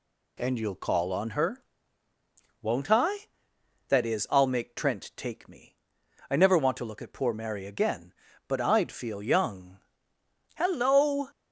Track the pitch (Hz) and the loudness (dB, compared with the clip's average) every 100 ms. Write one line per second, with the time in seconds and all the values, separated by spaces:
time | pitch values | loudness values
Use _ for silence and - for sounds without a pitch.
0 | _ _ _ - 127 123 110 92 - 92 | _ _ _ -6 -4 -2 -4 -4 0 0
1 | 90 92 110 104 170 254 _ _ _ _ | 0 -4 -4 -2 -4 -4 _ _ _ _
2 | _ _ _ _ _ _ 107 123 135 220 | _ _ _ _ _ _ -2 -2 2 2
3 | 330 415 - _ _ _ _ _ _ 131 | 2 -4 -12 _ _ _ _ _ _ 0
4 | 117 107 - 139 135 127 - - 147 104 | 2 -4 2 2 4 0 -4 -4 -2 -2
5 | - - - - - 87 - _ _ _ | -10 -8 -8 -8 -18 -20 -20 _ _ _
6 | _ _ - 143 185 180 131 123 117 104 | _ _ -4 4 6 6 4 0 -6 -8
7 | 120 - 127 107 110 104 98 104 208 101 | -12 -2 -2 0 -4 -4 -6 -2 -2 -2
8 | 87 _ _ _ _ 127 123 214 151 - | -10 _ _ _ _ -2 2 2 0 -6
9 | 120 101 107 170 156 95 90 95 _ _ | -6 -6 0 2 2 -6 -16 -20 _ _
10 | _ _ _ _ _ - 359 294 254 277 | _ _ _ _ _ -6 -4 0 4 4
11 | 294 285 269 _ _ | 4 0 -4 _ _